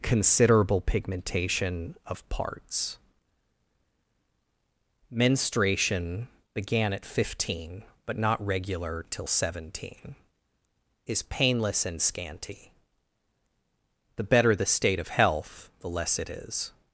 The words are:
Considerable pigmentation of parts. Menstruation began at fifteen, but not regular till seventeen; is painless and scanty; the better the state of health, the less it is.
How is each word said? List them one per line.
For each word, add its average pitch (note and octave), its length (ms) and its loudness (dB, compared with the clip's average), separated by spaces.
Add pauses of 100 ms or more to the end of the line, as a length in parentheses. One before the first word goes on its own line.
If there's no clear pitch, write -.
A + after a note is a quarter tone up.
Considerable G#2+ 800 4
pigmentation F#2 1120 -2 (120)
of - 220 -10
parts. - 680 -6 (2000)
Menstruation G#2+ 1160 2 (260)
began G#2+ 380 0
at G2 140 -6
fifteen, F2+ 800 -4 (220)
but G2 120 -6
not A2 260 0
regular F2+ 680 -4
till - 160 -6
seventeen; - 920 -6 (920)
is A2 160 -4
painless A#2+ 600 0
and E2+ 160 -6
scanty; - 720 -6 (1400)
the A2+ 80 -4
better A#2 320 6
the F#2+ 100 0
state F#2+ 320 2
of E2 100 -6
health, - 600 2 (120)
the F2+ 80 -6
less E2+ 280 -2
it E2 120 -6
is. - 420 -8 (220)